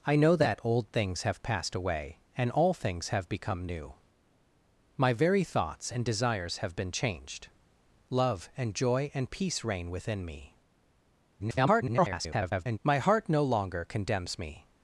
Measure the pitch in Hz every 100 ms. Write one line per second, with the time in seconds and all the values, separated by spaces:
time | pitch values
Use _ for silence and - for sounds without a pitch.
0 | - 147 156 170 123 101 117 117 110 120
1 | 98 90 107 95 - 101 - 92 92 78
2 | 69 - _ - 120 147 175 175 107 87
3 | - 107 87 98 - 90 87 85 69 -
4 | _ _ _ _ _ _ _ _ _ -
5 | 131 117 160 196 170 123 80 - - 123
6 | 117 104 123 107 85 - 101 85 95 -
7 | 127 82 67 - - _ _ _ _ _
8 | _ 127 127 98 - - 117 98 127 127
9 | 143 147 123 - 190 - 113 95 85 90
10 | 117 104 87 73 69 _ _ _ _ _
11 | _ _ _ _ 107 123 135 226 - 117
12 | 160 92 82 117 90 95 120 110 139 143
13 | 170 220 - 151 139 113 98 87 85 110
14 | 95 101 90 - 80 78 _ _